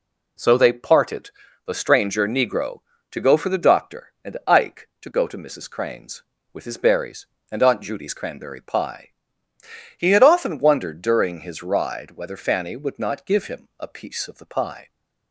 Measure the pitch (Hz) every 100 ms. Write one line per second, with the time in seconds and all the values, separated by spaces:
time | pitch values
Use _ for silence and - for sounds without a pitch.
0 | _ _ _ _ - 123 123 123 - 156
1 | 123 - - _ _ _ - 90 - 139
2 | 101 104 104 131 113 95 62 50 _ _
3 | _ - 123 156 185 185 147 90 - -
4 | _ _ 101 - - 175 - - - _
5 | - 113 85 101 73 - - - 87 58
6 | - - _ _ _ - 120 117 117 92
7 | 64 55 - _ _ 107 127 113 98 101
8 | 73 - 87 71 73 65 - 110 71 52
9 | - _ _ _ _ _ - - - _
10 | 175 202 269 349 220 143 147 143 90 78
11 | 107 117 92 85 87 82 87 98 69 57
12 | 73 82 87 95 - 98 87 117 147 -
13 | 107 120 - 104 - 73 69 _ - -
14 | - - - - 87 - 101 - - _
15 | _ _ _